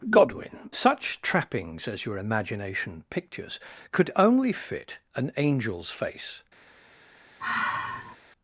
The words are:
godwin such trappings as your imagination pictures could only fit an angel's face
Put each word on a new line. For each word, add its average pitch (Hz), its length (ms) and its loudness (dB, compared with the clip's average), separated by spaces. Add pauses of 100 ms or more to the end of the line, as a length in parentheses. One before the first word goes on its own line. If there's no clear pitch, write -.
godwin - 600 4
such - 500 2
trappings 87 680 -2
as 104 160 -6
your 104 120 -4
imagination 101 920 -4
pictures - 500 -8 (320)
could 180 240 4
only 240 380 6
fit - 460 -8 (180)
an 131 140 -2
angel's 123 600 0
face - 540 -8 (2000)